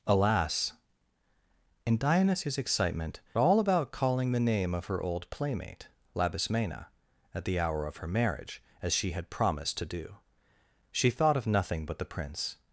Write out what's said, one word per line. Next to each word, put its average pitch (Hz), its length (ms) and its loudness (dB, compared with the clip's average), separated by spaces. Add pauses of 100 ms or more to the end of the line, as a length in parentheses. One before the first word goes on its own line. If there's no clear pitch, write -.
Alas! 98 640 2 (1120)
In 113 120 2
Dionysia's 170 600 2
excitement 82 640 -2 (160)
all 165 220 6
about 185 320 2
calling 127 400 0
the 123 80 2
name 104 360 2
of 85 120 -4
her 92 140 -2
old 87 300 -4
playmate, - 560 -6 (280)
Labismena, 92 720 -2 (460)
at 92 120 -6
the 92 140 0
hour 78 280 0
of 76 100 -8
her 82 100 -8
marriage 98 540 -2 (220)
as 87 100 0
she 95 180 -2
had 87 180 -6
promised 82 500 -2
to 87 60 -4
do. 82 320 -10 (760)
She - 200 2
thought 151 260 4
of 120 100 -2
nothing 90 380 2
but 78 140 -6
the - 60 -2
prince. - 520 -8 (160)